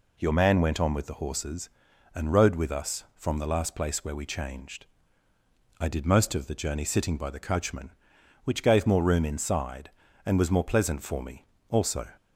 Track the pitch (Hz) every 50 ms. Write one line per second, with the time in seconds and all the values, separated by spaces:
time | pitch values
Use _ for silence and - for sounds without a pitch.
0 | _ _ _ _ 85 80 76 85 92 98 98 92 82 80 78 - 85 78 73 71
1 | 71 - - - 80 69 67 - - 73 76 87 - - _ _ _ _ _ _
2 | _ _ _ 82 80 78 82 101 110 107 90 80 82 69 71 71 71 - - -
3 | - _ _ _ - 85 78 76 73 76 82 85 82 - - - 80 73 71 -
4 | _ 78 73 73 73 - - - 73 65 65 65 65 - - - - _ _ _
5 | _ _ _ _ _ _ _ _ _ _ _ _ _ _ _ _ 85 80 - 78
6 | 71 82 95 110 - - - 78 67 - 73 - - 78 73 76 73 - - 107
7 | - - 80 69 71 69 69 73 - - 95 85 - - - - - 76 _ _
8 | _ _ _ _ _ _ _ _ _ - 120 - - 123 110 107 - 110 98 90
9 | 85 90 87 85 80 76 73 71 - - 101 78 65 62 64 65 - - _ _
10 | _ _ _ _ _ 104 98 92 90 80 92 90 85 - - 113 101 - 76 67
11 | - - 73 67 62 64 62 - _ _ _ _ _ _ 117 113 98 - - 67
12 | 57 - - _ _ _ _